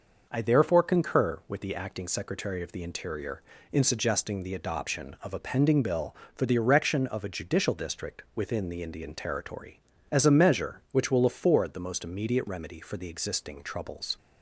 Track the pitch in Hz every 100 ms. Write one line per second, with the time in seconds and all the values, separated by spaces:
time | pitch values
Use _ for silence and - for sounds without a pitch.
0 | _ _ _ 117 110 123 156 175 170 175
1 | - 151 92 78 _ 101 98 90 95 -
2 | 90 - 101 95 104 92 85 92 85 -
3 | 90 78 71 69 _ - - 139 131 113
4 | 117 104 - 101 92 92 98 80 - -
5 | 69 - 85 92 - 131 143 151 110 82
6 | 76 - - - 120 120 113 147 - 143
7 | 131 110 98 - 90 180 165 87 78 -
8 | 76 - - - 101 113 90 87 80 82
9 | 76 76 - 71 - - - - _ _
10 | _ 143 147 143 180 127 78 - _ 131
11 | - 127 123 - 180 139 87 90 90 -
12 | 85 95 110 123 101 90 80 82 - 95
13 | 87 80 - - - 71 - 87 82 76
14 | - - _ _